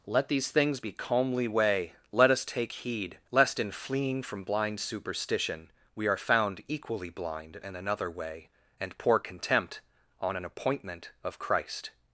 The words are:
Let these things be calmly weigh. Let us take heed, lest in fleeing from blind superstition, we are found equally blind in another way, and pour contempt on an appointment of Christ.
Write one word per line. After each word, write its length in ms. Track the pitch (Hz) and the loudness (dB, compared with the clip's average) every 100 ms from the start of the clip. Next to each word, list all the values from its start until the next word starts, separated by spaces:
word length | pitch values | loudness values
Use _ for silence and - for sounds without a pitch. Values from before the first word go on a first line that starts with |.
| - | 2
Let 220 | 120 139 | 0 2
these 200 | 139 131 | 0 2
things 300 | 151 147 135 | 4 4 0
be 160 | 107 | -6
calmly 560 | - - 123 131 127 120 | -8 0 2 2 2 2
weigh. 440 | 107 107 98 85 - _ | 4 4 4 0 -10 _
Let 180 | 107 131 | 6 6
us 140 | 131 | 6
take 280 | - 127 117 | 0 -4 -4
heed, 460 | - 123 113 92 - _ | -4 -4 -4 -4 -8 _
lest 260 | 127 131 - | 4 4 2
in 140 | 104 | -4
fleeing 500 | - - 135 135 131 | -6 -4 -2 0 -2
from 220 | - 101 | -4 -8
blind 360 | 90 104 107 104 | -2 0 0 -2
superstition, 920 | - 107 - 92 - 107 - 80 82 _ _ - | -6 -6 -6 -6 -2 -2 -2 -6 -12 _ _ -2
we 100 | 107 | 0
are 120 | 98 | 0
found 440 | - 117 104 92 - | 4 2 2 -4 -8
equally 420 | 151 - 110 90 | -8 -4 -6 -6
blind 460 | 80 85 78 80 82 | -6 -6 -6 -10 -12
in 200 | 98 92 | -10 -6
another 340 | 98 104 92 | -2 -2 -2
way, 400 | 85 80 80 - _ _ _ | -4 -8 -8 -14 _ _ _
and 160 | 95 - | -10 0
pour 240 | - 113 | 4 4
contempt 600 | - 90 - 127 87 - _ _ _ _ | 2 -10 2 2 2 -14 _ _ _ _
on 160 | 92 | -4
an 100 | 98 | -2
appointment 680 | 110 - - 143 95 85 - - | -6 -4 -2 -2 -6 -12 -16 -8
of 160 | 92 - | -10 -8
Christ. 520 | - 90 - - - _ _ | 0 0 0 -12 -12 _ _